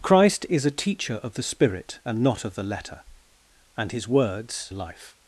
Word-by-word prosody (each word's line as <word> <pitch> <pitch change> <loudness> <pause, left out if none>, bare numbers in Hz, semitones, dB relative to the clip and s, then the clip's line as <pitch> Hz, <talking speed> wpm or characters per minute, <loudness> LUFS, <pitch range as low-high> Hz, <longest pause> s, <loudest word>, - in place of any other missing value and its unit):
Christ 190 +1 +7
is 155 -5 +2
a 145 - +4
teacher 140 - -2
of 120 -4 -9
the 125 - -4
spirit 115 - 0
and 120 0 -2
not 130 -6 +2
of 105 -5 -7
the 100 - -5
letter, 100 -2 -8 0.8
and - - -3
his 115 -3 -5
words 120 -5 0
life." 95 -3 -12
120 Hz, 180 wpm, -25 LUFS, 105-140 Hz, 0.8 s, Christ